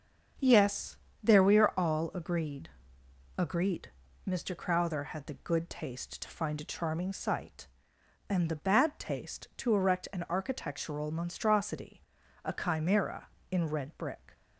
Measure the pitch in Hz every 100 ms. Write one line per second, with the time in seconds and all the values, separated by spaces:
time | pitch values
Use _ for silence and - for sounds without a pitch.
0 | _ _ _ - 262 226 202 - - -
1 | - _ 214 208 190 208 220 - 170 156
2 | 165 180 160 170 156 143 165 - - -
3 | - - - - 170 170 196 180 - -
4 | - - - 180 - - - 175 175 151
5 | 143 151 147 139 - 165 170 - 143 127
6 | - - - - 156 151 151 - 165 160
7 | 185 - - 156 69 - - _ _ _
8 | _ _ _ 185 165 156 190 208 302 -
9 | - 135 - - - - 240 208 190 185
10 | - 180 - 185 190 254 160 - - 147
11 | 151 160 175 - 220 208 - 135 - -
12 | _ _ _ _ - - - 160 160 202
13 | 151 - - _ _ 185 160 151 139 -
14 | 151 - - - _